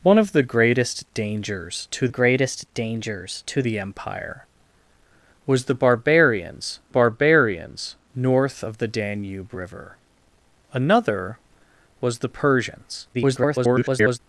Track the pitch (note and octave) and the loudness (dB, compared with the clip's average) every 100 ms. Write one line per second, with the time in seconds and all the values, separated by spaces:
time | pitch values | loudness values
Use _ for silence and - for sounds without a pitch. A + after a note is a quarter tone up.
0 | F3+ G#3+ G3+ D#3 B2+ A#2 A2+ B2 A#2+ - | 6 6 4 2 2 4 4 4 0 -6
1 | - - G#2 G#2+ G2+ G2 E2+ - - - | -12 -8 -6 -4 -6 -8 -8 -12 -10 -4
2 | B2 A#2+ B2 B2+ C3 - - - A2+ A2+ | -4 2 2 4 0 -4 -10 -8 -6 -6
3 | A2 G2+ F#2 - - C#3+ B2 G#2+ G2 - | -8 -10 -12 -12 -6 -2 -2 -4 -6 -10
4 | - - - - _ _ _ _ _ _ | -10 -8 -10 -14 _ _ _ _ _ _
5 | _ _ _ _ - C3 B2 B2+ C3 A#2 | _ _ _ _ 0 0 0 2 4 4
6 | D3 D#3+ D3+ G#2 E2 - - - _ C3 | 4 4 4 2 -6 -12 -12 -14 _ 2
7 | A#2+ A2 D3 D#3+ A#2 F2 D2+ - - - | 2 4 4 6 4 -2 -10 -14 -16 -16
8 | _ B2+ B2+ B2+ C3+ - A2 A2 A2+ A2 | _ -4 2 2 0 -4 -12 -6 -6 -4
9 | G2+ G#2 G2 G2 F#2+ F#2 F2+ - - - | -4 -6 -8 -10 -12 -12 -12 -14 -20 -20
10 | _ _ _ _ _ _ _ B2+ C#3 A3+ | _ _ _ _ _ _ _ -4 2 2
11 | A3 G2+ F#2 A2+ _ _ _ _ _ _ | 2 -4 -6 -12 _ _ _ _ _ _
12 | B2 A#2 C3 - C#3+ B2+ A2 - - - | -4 -4 -8 -2 2 2 0 -10 -18 -18
13 | - B2 C3+ B2 D3 C#3 A#2+ B2 B2 B2+ | -8 0 0 2 0 2 2 2 0 2
14 | G#2+ A#2 | 2 2